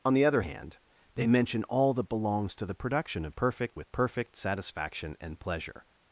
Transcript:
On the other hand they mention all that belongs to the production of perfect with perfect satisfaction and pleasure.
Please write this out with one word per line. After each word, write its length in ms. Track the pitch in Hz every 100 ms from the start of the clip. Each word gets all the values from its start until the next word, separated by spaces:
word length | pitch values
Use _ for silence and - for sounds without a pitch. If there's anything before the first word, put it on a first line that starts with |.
On 120 | 131
the 100 | 131
other 160 | 147 143
hand 400 | 82 - - - _ _ _ -
they 100 | 117
mention 380 | 123 123 113
all 280 | - 127 135
that 160 | 123 101
belongs 460 | 113 107 104 101
to 120 | - 95
the 80 |
production 500 | 98 127 143 - 95
of 100 | 78 -
perfect 420 | 127 - 120
with 160 | - -
perfect 420 | - 127 - 117 -
satisfaction 800 | 95 98 - - 78 - 80 71
and 220 | 80 80
pleasure. 460 | 95 82 - - _ _ _